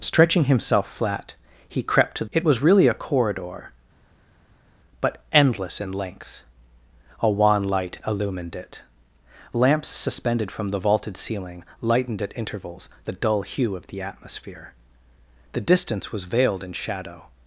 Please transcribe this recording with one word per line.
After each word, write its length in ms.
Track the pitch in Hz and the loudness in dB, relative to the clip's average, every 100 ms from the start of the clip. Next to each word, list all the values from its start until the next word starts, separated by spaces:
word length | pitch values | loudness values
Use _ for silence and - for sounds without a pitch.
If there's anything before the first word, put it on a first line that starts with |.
Stretching 420 | - - 170 175 | 2 4 4 4
himself 420 | 131 127 - 110 - | 4 2 4 0 0
flat 480 | - 107 101 - - _ - _ | -4 -4 -4 -8 -20 _ -20 _
he 140 | 139 | -6
crept 340 | - - - - | 2 2 2 -2
to 80 | 107 | -4
it 140 | 170 | 0
was 180 | 160 117 | 0 2
really 260 | 147 202 135 | 4 6 6
a 60 | |
corridor, 800 | 107 - 139 110 95 90 90 - _ _ _ _ _ _ _ _ _ _ _ _ _ | 2 -2 0 0 -2 -8 -12 -16 _ _ _ _ _ _ _ _ _ _ _ _ _
but 220 | 131 - _ | -4 -4 _
endless 480 | 151 139 107 92 - | 4 4 2 -4 -4
in 120 | 98 | -4
length. 500 | 95 95 92 - - - _ - _ _ - _ - | -4 -6 -8 -18 -20 -20 _ -20 _ _ -20 _ 0
A 100 | 110 | 2
wan 320 | 101 104 104 | 4 4 4
light 380 | 98 95 92 - | 2 -2 -2 -6
illumined 520 | - 104 101 90 85 90 | -4 -2 -2 -4 -8 -10
it: 260 | - - - _ _ _ _ - - | -12 -18 -20 _ _ _ _ -20 -6
lamps 420 | 117 127 156 - - | 2 4 4 0 0
suspended 540 | - - 120 117 104 | 0 0 0 0 -2
from 200 | - 101 | -4 -4
the 100 | 98 | 0
vaulted 360 | 104 104 - 92 | 2 2 0 -4
ceiling 480 | - 107 92 90 - - | -4 -4 -6 -12 -18 -6
lightened 400 | 113 120 120 104 | 0 0 0 -4
at 160 | 101 - | -4 -6
intervals 520 | 107 98 90 87 - - | -6 -6 -10 -12 -16 -10
the 80 | - | -10
dull 300 | 95 110 107 | -2 0 0
hue 340 | 98 - 113 92 | -2 -2 -2 -2
of 100 | - | -8
the 160 | 95 | -8
atmosphere 720 | 95 - 107 - - 87 80 - _ _ _ _ _ _ _ | -8 -10 -8 -8 -8 -16 -18 -20 _ _ _ _ _ _ _
the 80 | 120 | -6
distance 520 | 104 180 - 101 - | 2 2 2 -4 -4
was 120 | 104 | -8
veiled 400 | 90 113 127 95 | -2 2 2 0
in 80 | 92 | -8
shadow. 580 | 90 - 95 90 85 - _ | -8 -6 -8 -8 -14 -20 _